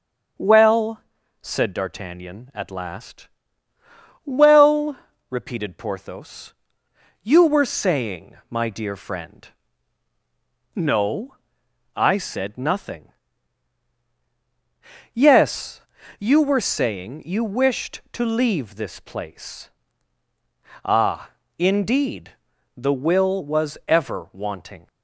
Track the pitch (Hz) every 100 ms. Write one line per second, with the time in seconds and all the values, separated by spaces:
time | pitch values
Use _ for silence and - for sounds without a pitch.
0 | _ _ _ _ 190 214 220 226 220 220
1 | _ _ _ _ - - 113 92 95 -
2 | 92 87 90 98 123 107 95 92 90 90
3 | - - - _ _ _ _ _ _ -
4 | - _ - 262 294 302 294 302 294 277
5 | _ _ _ 127 - 120 101 87 110 95
6 | - 92 151 - - _ _ _ _ _
7 | _ _ 208 311 330 294 285 - 196 143
8 | 113 87 90 - _ 117 117 104 104 98
9 | - 90 80 80 - _ _ _ _ _
10 | _ _ _ _ _ _ _ - 160 113
11 | 104 143 269 _ _ _ _ _ _ -
12 | 120 190 - 104 98 113 139 196 - 85
13 | - _ _ _ _ _ _ _ _ _
14 | _ _ _ _ _ _ _ _ - -
15 | - 233 294 247 143 - - - _ _
16 | - - 202 294 277 269 - - 123 98
17 | 95 147 151 196 226 208 262 - - -
18 | _ - 233 226 247 180 110 98 101 -
19 | - 110 82 - - - - _ _ _
20 | _ _ _ _ _ _ _ - - 110
21 | 107 85 - _ _ - 180 202 202 269
22 | 277 98 - _ _ _ _ - 131 135
23 | 147 185 190 196 147 151 156 - - 160
24 | - 98 82 95 104 95 - 92 87 _